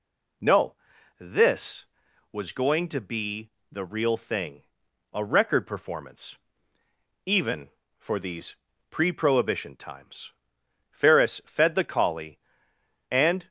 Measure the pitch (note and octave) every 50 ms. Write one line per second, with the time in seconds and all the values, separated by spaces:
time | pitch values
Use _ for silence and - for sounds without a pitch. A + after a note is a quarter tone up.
0 | _ _ _ _ _ _ _ _ - B2 F#3 G3 - - _ _ _ _ _ _
1 | _ _ _ _ F#2 F2 G#2 E3 A#3 F3 G2 - - - - - - _ _ _
2 | _ _ _ _ _ _ - G#2 G2 F2 - - B2+ C#3 D3+ E3 F3 D#3 - C3
3 | G2 F2+ A#2 A2 G#2 G#2 G#2 G#2+ A2 _ _ _ _ _ - G2+ F#2+ E2+ G2+ A2
4 | A2+ A#2 A2+ A2 - - A#2 G2+ F2+ D2+ C#2+ C#2+ _ _ _ _ _ _ _ _
5 | _ _ - G#2 G#2+ G#2 C3 F#3 A3+ - D#3 B2+ G2+ - G#2 F#2 - - F2 D#2
6 | C#2+ C2 B1+ - - - - _ _ _ _ _ _ _ _ _ _ _ _ _
7 | _ _ _ _ _ F#3 G#3 G3 C#3 A2 G2 D2+ C#2+ - _ _ _ _ _ _
8 | - - A2 G2+ F2+ F#2 E2+ E2+ - - - _ _ _ _ _ _ _ - -
9 | E3 F3+ E3+ - - D3 C3+ B2+ G#2+ G2 G2+ - - - C#2 _ - - C#2 C#2
10 | C#2 _ - - - - _ _ _ _ _ _ _ _ _ _ _ _ _ -
11 | - D3+ D#3+ C#3+ B2 A2+ - - _ - - - D#3 E3+ D#3 F#3+ E3+ - - B2
12 | G#2 F2+ D#2+ E2 D#2+ D#2 D2+ _ _ _ _ _ _ _ _ _ _ _ _ _
13 | _ _ B2+ B2+ D3 E3 F3+ F#3+ - _